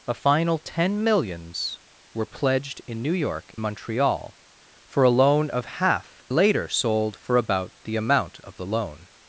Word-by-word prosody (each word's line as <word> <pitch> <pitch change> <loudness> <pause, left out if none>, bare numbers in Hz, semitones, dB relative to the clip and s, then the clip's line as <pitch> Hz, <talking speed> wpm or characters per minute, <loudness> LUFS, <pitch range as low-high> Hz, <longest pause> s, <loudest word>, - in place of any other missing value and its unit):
A 120 - -1
final 160 +5 +3
ten 180 +6 -1
millions 90 - -1 0.3
were 110 -1 -3
pledged 135 +2 -2
in 115 -1 -7
New 155 +5 0
York 175 -5 -3
Montreal 110 +5 -2 0.5
for 140 - 0
a 125 - +8
loan 140 +4 +4
of 125 0 -5
half - - 0
later 200 +8 +4
sold 110 -3 +1
for 125 - 0
about 95 -6 0
the 110 0 -4
amount 110 0 +1
of - - -16
the 90 - -9
loan. 95 -6 -4
125 Hz, 155 wpm, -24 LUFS, 110-150 Hz, 0.5 s, a